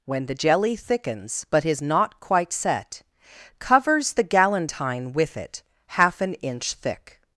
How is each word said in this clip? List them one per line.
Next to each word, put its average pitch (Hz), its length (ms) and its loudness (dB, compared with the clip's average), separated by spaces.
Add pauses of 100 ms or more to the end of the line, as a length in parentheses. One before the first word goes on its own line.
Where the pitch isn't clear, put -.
When 135 200 -4
the 131 100 -6
jelly 180 440 2
thickens, 113 720 -6
but 151 140 2
is 147 160 0
not 156 400 -2
quite 175 320 0
set, - 500 -4 (560)
covers 277 540 2
the 233 100 2
galantine 160 920 0
with 151 240 -2
it - 260 -14 (240)
half 175 340 2
an 190 140 -4
inch 123 380 -8
thick. - 480 -8 (160)